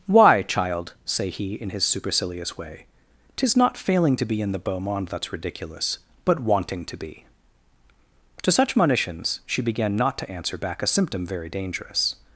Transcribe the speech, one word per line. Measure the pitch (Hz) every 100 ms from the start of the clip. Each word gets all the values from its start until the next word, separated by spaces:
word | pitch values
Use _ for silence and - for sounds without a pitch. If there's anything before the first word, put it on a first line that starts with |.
| -
"Why, | 214 202 110
child," | 92 - 90 87 87 -
say | - - 95
he | - 98 107
in | 101
his | 98
supercilious | - 98 98 - 90 87 87 -
way, | 80 80 - _ _ _ _ -
"'tis | 254 247
not | 254 -
failing | - 185 160 127
to | 113
be | 110
in | 104
the | 95
beau | 101 92
monde | 98 101 92
that's | 85 -
ridiculous, | 87 87 - 85 82 - - _ _
but | - 156
wanting | 113 101 92 92 80
to | 87
be." | 80 - _ _ _ _ _ _ _ _ _ _ _ -
To | -
such | 180 262 233
monitions | 160 123 - 82 - - -
she | -
began | 120 113 104 104
not | 127 -
to | -
answer | 90 - 87
back | 95 85
a | -
symptom | - 185 95 87
very | 90 82
dangerous. | 98 95 87 - - - - _